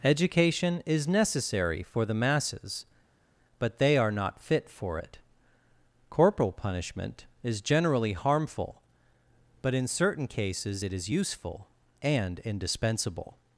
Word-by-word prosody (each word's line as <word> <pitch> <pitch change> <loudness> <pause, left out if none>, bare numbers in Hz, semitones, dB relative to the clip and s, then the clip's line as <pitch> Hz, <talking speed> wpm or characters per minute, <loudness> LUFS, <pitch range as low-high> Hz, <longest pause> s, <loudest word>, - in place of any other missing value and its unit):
'Education 170 +3 +4
is 155 -1 +1
necessary 110 - +2
for 115 +4 -1
the 110 - -3
masses, 135 +6 0 0.7
but 115 0 -3
they 140 +1 +6
are 110 -5 +4
not 100 -3 -4
fit - - 0
for - - -6
it.' - - -11 0.9
'Corporal 170 - +5
punishment 90 -2 -7 0.2
is 115 -4 -3
generally 145 -6 +3
harmful, 145 - -1 0.8
but 130 0 0
in 130 -1 +1
certain 170 -4 +1
cases 100 -1 -4
it 100 -2 -4
is 95 -2 -5
useful 180 +3 -3 0.3
and 120 -12 0
indispensable.' 110 +2 -3
125 Hz, 120 wpm, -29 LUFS, 100-155 Hz, 0.9 s, they